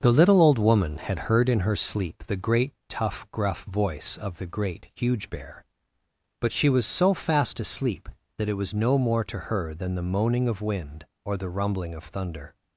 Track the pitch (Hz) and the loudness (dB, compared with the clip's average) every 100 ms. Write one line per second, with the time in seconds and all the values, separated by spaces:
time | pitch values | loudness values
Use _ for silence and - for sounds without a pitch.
0 | 123 120 180 196 160 123 107 110 82 76 | 6 6 6 8 6 6 4 4 2 -4
1 | - 87 - 113 123 113 92 104 - 107 | -4 -4 2 2 4 2 0 0 0 0
2 | 87 - - 98 101 117 139 _ _ - | -4 -6 -8 -6 0 0 0 _ _ -6
3 | 110 - - - 101 - - 95 101 76 | -4 -6 -10 -2 -2 -2 -6 -2 -2 -2
4 | - - 101 87 90 107 101 85 - - | -6 -6 -8 -8 -8 -4 -4 -6 -16 -4
5 | 120 120 - 80 69 - _ _ _ _ | -2 -2 -6 -10 -12 -18 _ _ _ _
6 | _ _ _ _ 117 - 147 127 113 - | _ _ _ _ -2 2 2 4 2 2
7 | 185 185 - 151 131 - 110 - 131 90 | 2 2 0 2 0 -2 -4 -2 -2 -4
8 | - - _ - 107 98 98 104 113 135 | -10 -18 _ -4 -2 0 -2 0 2 2
9 | 123 113 110 92 - 107 82 80 92 92 | 2 0 -2 -8 -4 -4 -4 -4 -4 -2
10 | 90 95 117 123 123 98 104 101 73 76 | -2 0 2 2 0 -2 -2 -4 -6 -14
11 | - _ 101 98 95 90 101 95 85 80 | -18 _ -6 -4 -4 -2 0 0 -4 -8
12 | - 98 92 78 73 _ _ | -8 -6 -4 -6 -12 _ _